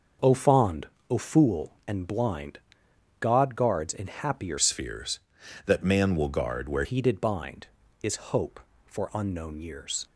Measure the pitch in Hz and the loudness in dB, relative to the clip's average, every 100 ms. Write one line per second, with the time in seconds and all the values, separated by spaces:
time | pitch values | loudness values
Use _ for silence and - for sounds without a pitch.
0 | _ _ 131 131 - 135 104 78 - _ | _ _ 4 6 6 6 4 0 -10 _
1 | _ 117 - 156 139 85 67 _ - 101 | _ -4 2 4 4 2 -6 _ -8 -6
2 | 90 104 120 78 71 - _ _ _ _ | -4 -2 -2 -2 -10 -16 _ _ _ _
3 | _ _ 113 123 139 117 123 87 78 - | _ _ 2 2 2 2 0 0 -4 -6
4 | 98 - 147 - 92 71 - - 64 55 | -8 -6 -4 -4 -6 0 0 -2 -8 -10
5 | - - _ _ - - - 95 90 98 | -8 -10 _ _ -20 -10 0 2 4 4
6 | 98 85 73 73 60 60 67 71 71 127 | 4 2 0 0 -2 -4 -4 -2 -2 0
7 | 127 95 113 95 69 - - _ _ _ | 0 0 -2 -2 -8 -14 -20 _ _ _
8 | 110 - - 123 85 - _ _ _ - | -6 -6 -4 -2 -2 -10 _ _ _ -8
9 | 95 107 101 85 80 78 82 71 - - | -6 -4 -4 -4 -8 -10 -12 -12 -8 -8
10 | - | -8